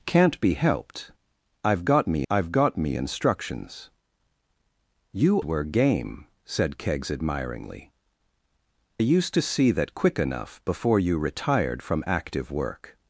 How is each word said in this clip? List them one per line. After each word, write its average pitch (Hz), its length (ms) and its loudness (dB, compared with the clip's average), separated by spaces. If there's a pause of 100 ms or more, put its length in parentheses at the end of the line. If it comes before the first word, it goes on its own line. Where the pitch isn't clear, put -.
"Can't 175 360 4
be 90 140 2
helped. - 560 -2 (520)
I've 95 220 0
got 139 240 2
me 78 220 0
I've 92 220 0
got 135 240 2
me 76 180 0
instructions." 65 920 -4 (1200)
"You 170 340 2
were 78 200 -2
game," 78 640 0 (200)
said 78 320 -2
Keggs 71 320 -4
admiringly. 64 840 -6 (1040)
"used 156 360 2
to 156 80 4
see 131 300 2
that 78 220 -2
quick - 240 0
enough 65 480 -4
before 107 340 2
you 87 180 2
retired 73 640 -2
from 78 240 -2
active 80 440 -4
work. - 480 -6 (120)